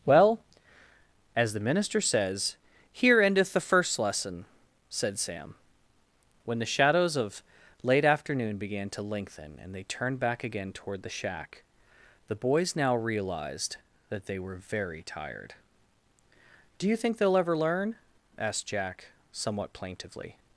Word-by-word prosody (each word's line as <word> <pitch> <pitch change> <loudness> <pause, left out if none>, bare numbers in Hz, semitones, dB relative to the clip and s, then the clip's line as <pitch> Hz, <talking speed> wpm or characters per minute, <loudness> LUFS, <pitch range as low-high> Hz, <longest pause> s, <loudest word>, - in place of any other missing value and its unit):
"Well, 220 +2 +8 0.9
as 115 -2 +3
the 110 - -4
minister 200 - +1
says, 100 - +1 0.3
here 245 -3 +7
endeth 195 -1 +4
the 185 - +2
first 180 -1 +3
lesson," 100 -3 -2 0.4
said - - -2
Sam - - -5 0.9
when 115 0 -4
the 115 - -2
shadows 150 +7 +4
of 110 -7 -3 0.4
late 130 +4 +5
afternoon 145 -8 +2
began 100 0 -6
to 105 - -7
lengthen, 95 -8 -9
and 95 +2 -14
they 95 - -10
turned 125 +6 -4
back 120 -1 -1
again 105 -5 -6
toward 100 0 -10
the - - -9
shack. - - -8 0.7
The 110 - -3
boys 155 - +1
now 135 -6 +3
realized 110 -5 -3 0.3
that 100 -3 -8
they 100 -1 -6
were 95 +1 -9
very 90 -4 -6
tired. - - -11 1.3
"Do 185 - -1
you 225 +2 +3
think 230 -1 -1
they'll 195 -2 +5
ever 170 -2 +3
learn?" 175 +8 0 0.4
asked - - -3
Jack, 95 -1 -5 0.2
somewhat 105 -2 -5
plaintively. 90 -2 -12
120 Hz, 140 wpm, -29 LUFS, -, 1.3 s, Well